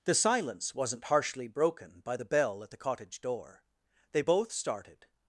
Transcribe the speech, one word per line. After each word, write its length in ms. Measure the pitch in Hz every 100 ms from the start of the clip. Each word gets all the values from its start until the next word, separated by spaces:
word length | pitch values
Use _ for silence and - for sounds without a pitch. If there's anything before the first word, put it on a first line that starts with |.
The 100 | -
silence 580 | 165 214 247 147 95 -
wasn't 320 | 131 127 120
harshly 420 | - 147 - 131 120
broken 540 | 139 165 165 135 90
by 140 | 120
the 80 | 123
bell 400 | 113 147 131 101
at 80 | 107
the 60 | -
cottage 440 | 139 123 98 -
door. 440 | 127 120 80 92 _ _ _ _ _
They 80 | 151
both 340 | 143 180 226
started. 540 | - - 104 92 - _ _